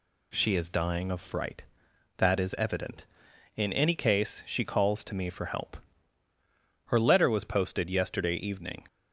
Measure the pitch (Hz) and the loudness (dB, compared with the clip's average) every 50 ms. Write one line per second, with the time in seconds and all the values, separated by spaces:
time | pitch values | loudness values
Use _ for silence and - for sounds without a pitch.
0 | _ _ _ _ _ _ - - - 113 98 90 85 - - 87 82 87 85 87 | _ _ _ _ _ _ -4 -2 0 2 2 0 0 0 -2 0 0 0 0 -2
1 | 92 95 92 90 - - - 82 - - - - - - _ _ _ _ _ _ | -2 -2 -4 -6 -6 -6 -6 -6 -6 -6 -8 -12 -20 -20 _ _ _ _ _ _
2 | _ _ _ - 95 92 92 92 92 92 - - 110 110 - 85 - - - - | _ _ _ 2 4 4 4 4 2 0 0 -2 -2 -2 -2 -4 -6 -8 -10 -14
3 | - _ _ _ - - - - - _ _ - 104 101 - - 147 165 170 - | -18 _ _ _ -20 -20 -20 -20 -20 _ _ -2 -2 0 2 2 2 2 0 2
4 | - 120 101 101 107 - - - - - - - 117 - - 110 98 101 104 - | 2 4 4 4 2 -2 -4 -10 -10 -6 -4 -4 -4 0 2 2 2 2 0 -2
5 | - - 101 95 92 90 - - 87 - - - - _ - - - _ _ _ | -4 -6 -4 -4 -4 -4 -4 -6 -6 -6 -4 -6 -6 _ -14 -18 -18 _ _ _
6 | _ _ _ _ _ _ _ _ _ _ _ _ _ _ _ _ _ - 123 113 | _ _ _ _ _ _ _ _ _ _ _ _ _ _ _ _ _ 0 2 4
7 | 113 127 175 190 175 135 110 101 - - - 101 92 - - - 90 87 92 92 | 6 6 6 6 6 4 2 0 -2 0 0 0 0 2 0 -2 -2 0 0 0
8 | 92 - - 95 87 85 87 87 - 104 101 98 - - - - - - _ _ | 0 0 -2 -2 -2 -2 -2 -2 -4 -6 -8 -6 -8 -10 -10 -12 -14 -20 _ _
9 | _ _ | _ _